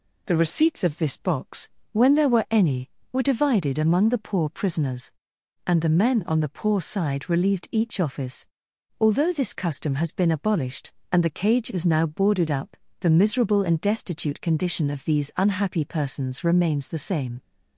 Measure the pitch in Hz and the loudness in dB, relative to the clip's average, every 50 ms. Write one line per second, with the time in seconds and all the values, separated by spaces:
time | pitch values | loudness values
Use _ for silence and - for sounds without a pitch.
0 | _ _ _ _ _ - 175 160 165 160 - - 311 330 _ - - 165 147 - | _ _ _ _ _ -2 0 2 2 2 4 4 2 2 _ 0 -2 -2 0 0
1 | 165 143 - - _ 190 156 131 - _ - - - - _ - - _ _ 214 | -2 -2 -2 -4 _ -2 -2 -2 -4 _ -6 -6 -6 -6 _ -20 -20 _ _ 2
2 | 240 269 285 302 302 269 240 226 - _ 233 220 185 156 131 127 131 _ _ - | 4 4 4 4 4 2 2 2 0 _ 2 2 4 2 2 -2 -6 _ _ -20
3 | - _ - 262 262 277 262 226 294 285 254 202 147 143 131 147 156 160 170 180 | -18 _ -4 -2 0 0 0 2 2 2 2 2 0 0 -2 0 2 2 2 2
4 | 202 220 240 220 _ - - 180 160 151 _ - - 190 - 165 147 131 127 123 | 2 2 0 -2 _ -4 -2 -2 -2 -2 _ -4 -2 -2 0 0 -2 -2 -4 -6
5 | - - _ _ _ _ _ _ _ _ _ _ _ - 175 165 160 160 156 170 | -8 -10 _ _ _ _ _ _ _ _ _ _ _ 0 0 2 2 2 2 2
6 | 214 254 262 226 - - 160 160 156 143 _ - - 214 214 196 - - - 202 | 2 2 2 0 0 0 0 0 0 -2 _ -4 -2 0 0 0 0 -2 -2 -2
7 | 165 147 139 139 - - 170 170 180 196 196 180 - - - 220 226 - - - | -2 -2 -2 -4 -2 -2 0 0 2 0 0 -2 -4 -4 -2 -2 -2 -2 -2 -2
8 | 170 139 - - 131 127 - - - _ _ _ _ _ _ _ _ _ _ _ | -2 -2 -2 -6 -6 -6 -6 -8 -10 _ _ _ _ _ _ _ _ _ _ _
9 | 220 220 208 262 302 359 339 - 254 - - - - 170 143 - - 151 135 139 | 2 2 2 2 0 0 0 -2 -2 -4 -4 -4 -4 -4 -4 -2 -2 -2 -2 0
10 | 165 - - - 180 165 160 151 - 214 214 175 131 127 - - - - _ - | -2 -2 0 0 0 0 0 0 0 -2 0 0 -2 -4 -6 -10 -12 -14 _ -20
11 | - _ - 180 165 165 _ - - 208 233 247 226 - 208 180 160 170 160 156 | -8 _ 0 0 0 0 _ -2 0 0 0 0 -2 -4 -6 -2 0 2 2 2
12 | 165 151 156 - 196 208 208 180 170 151 147 135 - _ - _ _ - _ _ | 0 -2 -2 0 0 0 2 0 0 0 -2 -4 -4 _ -18 _ _ -20 _ _
13 | - 165 160 165 202 214 - 254 233 190 208 202 190 175 170 160 - 202 220 - | 0 2 4 4 4 4 4 2 0 2 2 0 2 0 -2 0 0 0 -2 -2
14 | - - 165 - - 151 143 - - 170 160 147 180 175 - - 151 143 143 139 | -4 -6 -8 -4 -4 -4 -4 -4 -2 -2 0 0 0 -2 0 -2 -2 -2 -2 -4
15 | - - 151 147 143 - _ - 196 208 185 190 202 185 - 170 147 _ - 160 | -2 0 0 0 0 -2 _ 0 0 0 0 0 -4 -2 -2 -2 -4 _ -2 -4
16 | 143 135 - - 131 127 131 - - 170 175 180 175 165 151 143 139 - - 156 | -2 -2 -4 -4 -4 -6 -6 -2 0 2 2 2 2 2 0 -2 -4 -4 -4 -4
17 | - - 185 151 135 123 120 123 _ _ _ _ _ _ _ | -2 -2 -2 -2 -2 -4 -8 -10 _ _ _ _ _ _ _